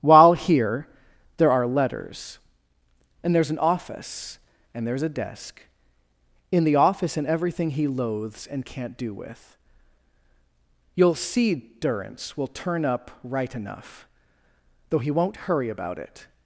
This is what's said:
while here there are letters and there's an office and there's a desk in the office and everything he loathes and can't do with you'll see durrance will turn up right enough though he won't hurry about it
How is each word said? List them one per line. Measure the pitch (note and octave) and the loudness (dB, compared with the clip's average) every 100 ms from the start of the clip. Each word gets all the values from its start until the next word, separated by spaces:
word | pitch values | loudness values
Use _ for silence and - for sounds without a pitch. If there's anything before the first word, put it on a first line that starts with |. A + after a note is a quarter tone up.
while | C#3+ D#3 E3+ | 10 10 10
here | E3+ - D3 A2 B2 - - _ _ _ - | 8 2 2 2 -2 -8 -20 _ _ _ 2
there | D#3+ | 4
are | B2+ | 4
letters | B2 C3+ C3 - F2 - - - _ _ _ _ _ _ _ _ | 2 0 0 -4 -12 -14 -16 -20 _ _ _ _ _ _ _ _
and | F3 E3+ | 0 2
there's | C#3+ | 2
an | D#3 | 0
office | D#3+ A2+ - - - - - - _ _ _ | 0 0 -4 -14 -14 -14 -16 -18 _ _ _
and | A#2+ A#2 | -6 -4
there's | C3 | -2
a | D#3 | -4
desk | C3+ G2+ - - - - _ _ _ _ _ _ _ _ | -4 -8 -10 -18 -20 -20 _ _ _ _ _ _ _ _
in | F3+ | 0
the | D#3 C#3+ | 4 4
office | D#3+ G3 E3 E3 | 4 2 -4 -4
and | C#3+ | -2
everything | D#3+ F3 E3+ E3 | -2 -2 -4 -4
he | C#3 D3 | -2 -2
loathes | C3 A#2+ G#2+ A2 G#2 - | -2 -4 -4 -6 -12 -10
and | C#3 B2 | -10 -10
can't | - A#2+ A#2+ | -10 -12 -8
do | A#2+ | -10
with | G2+ - A#2 _ _ _ _ _ _ _ _ _ _ _ _ _ _ _ - | -8 -14 -16 _ _ _ _ _ _ _ _ _ _ _ _ _ _ _ 2
you'll | F3+ D#3+ | 2 2
see | - A#3+ A#3 D#3 - - | -4 0 0 -2 -6 -6
durrance | D3 A2 G2+ - - - | -4 -2 -6 -12 -12 -8
will | C3+ | -8
turn | - F3+ E3+ D3 | -6 -6 -2 -2
up | B2 - - | -2 -6 -18
right | B2 C3+ B2+ | -8 -6 -4
enough | A#2+ G#2 G2+ - - - _ _ _ _ _ _ _ _ | -6 -10 -12 -16 -20 -20 _ _ _ _ _ _ _ _
though | D#3 | -4
he | C#3 | 0
won't | D3 F#3 A3 | 0 -2 -4
hurry | - D#3+ A#2+ | -4 -2 -2
about | G2 F2 F2+ | -6 -8 -8
it | - - - _ | -12 -16 -20 _